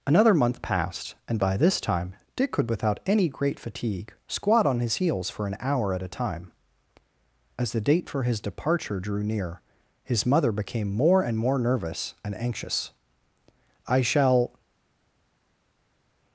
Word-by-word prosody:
Another 210 Hz, +9 st, +7 dB
month 125 Hz, -7 st, +2 dB
passed, -, -, -2 dB
and 115 Hz, -2 st, -1 dB
by 95 Hz, -1 st, +1 dB
this 180 Hz, -, +4 dB
time 90 Hz, +2 st, -2 dB, 0.2 s
Dick 265 Hz, +1 st, 0 dB
could, 115 Hz, -, 0 dB
without 110 Hz, -2 st, 0 dB
any 195 Hz, -3 st, +3 dB
great 140 Hz, +1 st, -2 dB
fatigue, 110 Hz, -2 st, -6 dB
squat 220 Hz, +2 st, +3 dB
on 130 Hz, -4 st, +2 dB
his 120 Hz, -2 st, +1 dB
heels 155 Hz, -, 0 dB
for 105 Hz, +1 st, -5 dB
an 100 Hz, 0 st, -4 dB
hour 125 Hz, -7 st, 0 dB
at 95 Hz, -, -3 dB
a 95 Hz, -, -5 dB
time. 85 Hz, -1 st, -5 dB, 1.1 s
As 120 Hz, -4 st, -1 dB
the 115 Hz, -, -1 dB
date 150 Hz, +10 st, +2 dB
for 135 Hz, -2 st, -2 dB
his 120 Hz, -3 st, 0 dB
departure 105 Hz, -, -2 dB
drew 105 Hz, +2 st, -3 dB
near, 100 Hz, -5 st, -3 dB, 0.4 s
his 115 Hz, -4 st, 0 dB
mother 125 Hz, -2 st, +4 dB
became 105 Hz, 0 st, -3 dB
more 160 Hz, -, +5 dB
and 115 Hz, -9 st, -2 dB
more 130 Hz, +4 st, +1 dB
nervous 120 Hz, -9 st, -2 dB
and 105 Hz, -, -5 dB
anxious. 120 Hz, +3 st, -3 dB, 0.9 s
"I 130 Hz, +2 st, +3 dB
shall 130 Hz, -1 st, +3 dB
120 Hz, 155 wpm, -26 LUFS, 100-140 Hz, 1.1 s, Another